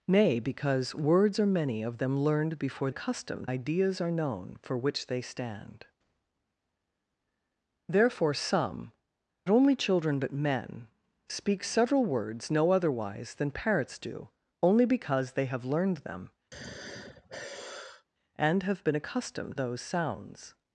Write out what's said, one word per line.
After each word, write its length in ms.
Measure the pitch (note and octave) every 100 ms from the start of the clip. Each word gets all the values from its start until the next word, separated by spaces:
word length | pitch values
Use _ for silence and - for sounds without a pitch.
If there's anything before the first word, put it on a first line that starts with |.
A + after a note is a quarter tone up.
| -
Nay, 320 | F#3+ G#3 A#2+
because 560 | A#2+ B2 C#3+ C3+ B2+
words 440 | - D3 F3+ G#3 G3
are 60 |
many 380 | G3+ F#3 D3 A2
of 140 | A2 A#2
them 220 | C3 C#3
learned 380 | D3 D3+ D#3 D#3+
before 340 | C#3 - C3+
accustomed 600 | - - A#3+ - -
ideas 560 | B2 B2+ B2 E3 F#3+ F#3
are 100 | E3+
known 460 | E3 D3+ G2+ F#2+ -
for 120 | -
which 300 | B2+ C3+ -
they 160 | - B2+
stand: 640 | A#2+ - A#2+ G2+ G#2 A2+ - _ _ _ _ _ _ _ _ _ _ _ _ _ _ _ _ _ _ _ -
therefore 460 | F3+ A#3+ - D#3+
some, 580 | C#3 - F3+ A2+ C2 A#2 _ _ _ _ _ -
only 260 | A3 C#4
children 440 | C4 - F#3 D#3 C#3
but 120 | C3+
men, 560 | C#3+ D3 B2+ - A2+ A#2+ _ _ _ _
speak 360 | - - G3
several 420 | - - A#3+ C#4
words 460 | A3 B2+ G#2 A#2 -
no 220 | D3+ E3
otherwise 600 | F#3 E3+ A#2+ G2+ A2 A#2
than 160 | - D3
parrots 460 | - A3 F#3+ A#2+ -
do, 320 | - - - _ _ _
only 240 | F3 A3
because 480 | A#3+ B3 - C3+ B2+
they 140 | - C3+
have 180 | B2+
learned 340 | B2+ D3+ F#3+ D#3+
them, 300 | - F2+ F#2 _ _ - - - - - - - _ - - - - - - - _ _ _ -
and 260 | D3+ F#3
have 200 | F#3 G3
been 120 | - D3
accustomed 600 | - B3 - - -
those 260 | - B2+ B2
sounds. 720 | - F3 D3+ F#2+ G2 E2 - _ _